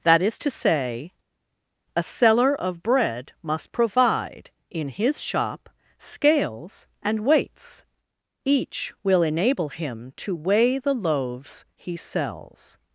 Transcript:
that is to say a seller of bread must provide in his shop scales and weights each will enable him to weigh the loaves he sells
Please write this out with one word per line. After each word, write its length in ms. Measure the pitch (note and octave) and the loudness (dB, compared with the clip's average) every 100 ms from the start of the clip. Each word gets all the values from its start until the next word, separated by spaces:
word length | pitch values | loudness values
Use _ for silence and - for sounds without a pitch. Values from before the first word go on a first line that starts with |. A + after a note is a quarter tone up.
that 180 | E3+ E3 | 6 6
is 180 | F#3+ - | 4 0
to 100 | D4 | -4
say 640 | - G#3 D#3 B2+ A#2 D#3+ _ _ _ _ _ _ _ _ E3 | 0 0 0 -2 -6 -10 _ _ _ _ _ _ _ _ -4
a 80 | |
seller 500 | F3 - A3+ A3+ B3+ | -4 2 4 6 2
of 300 | C#4+ F#3 E3+ | 0 -4 -4
bread 480 | G#3+ C4 E3 A#2 C3+ _ | 0 0 0 -4 -10 _
must 300 | D#3+ D#3 - | -4 -4 -4
provide 760 | - A#3 - B3 C#3 F#2+ - - _ _ | -2 0 4 2 2 -4 -12 -20 _ _
in 200 | E3 C#3+ | -6 -6
his 320 | B2 A#3 D4+ | -2 -2 -2
shop 480 | - D#3+ A2+ C3+ - _ _ _ | -2 -2 -2 -4 -16 _ _ _
scales 920 | - - D4 D#4+ D3 A2 E3 - - _ | -12 2 4 4 0 -6 -12 -14 -18 _
and 240 | G3+ A3 G#3+ | -2 0 4
weights 580 | D#4 - - - - _ _ _ _ _ _ - | 2 2 -12 -14 -16 _ _ _ _ _ _ 0
each 480 | C#4 - - - - | 0 0 -4 -6 -4
will 200 | G3 F#3 | 2 4
enable 440 | D#3+ D#3 G#3+ A#3+ D3+ | 4 2 0 0 -4
him 460 | - D3+ A2+ B2 - | -4 -6 -6 -10 -8
to 180 | - | -6
weigh 460 | E3+ D#3+ G#3 B3 C4 | -4 2 4 4 2
the 160 | C#4+ | -2
loaves 720 | C4 F3 D3 B2+ B2 B2 - - _ | 0 0 0 -2 -6 -8 -10 -12 _
he 200 | - E3+ | -8 -8
sells 840 | - F3 C3+ E2+ - G1+ - - _ | -4 -4 -4 -6 -14 -16 -16 -16 _